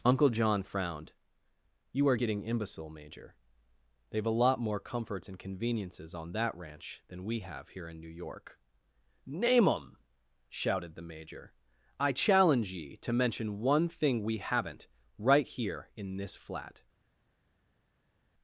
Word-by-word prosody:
Uncle 130 +3 +6
John 110 -3 +2
frowned. 85 -6 -5 0.8
"You 140 +2 +3
are 130 -2 +5
getting 110 -4 0
imbecile, 105 -9 -4
Major. 75 -1 -15 0.8
They've 110 +1 0
a 115 - +1
lot 130 +1 +5
more 105 -3 -1
comforts 115 -6 -6
and 95 -2 -12
conveniences 95 -4 -5
on 85 0 -8
that 115 +2 0
ranch 75 -3 -12
than 90 +1 -11
we 115 +2 -2
have - - -11
here 90 -3 -10
in 80 -1 -13
New 80 0 -13
York." 85 -5 -12 0.6
"Name 235 - +5
'em!" 70 -4 0 0.5
shouted 85 -4 -2
the 85 0 -11
Major. 80 -1 -13 0.4
"I 140 +1 +2
challenge 140 - +5
ye 80 -6 -9
to 120 - -4
mention 115 -4 0
one 145 +7 +4
thing 135 -9 0
we 110 0 -1
haven't - - -2 0.3
right 135 +5 +5
here 115 -5 -5
in 95 -3 -7
this 100 0 -6
flat." - - -10
105 Hz, 145 wpm, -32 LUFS, 90-125 Hz, 0.8 s, Uncle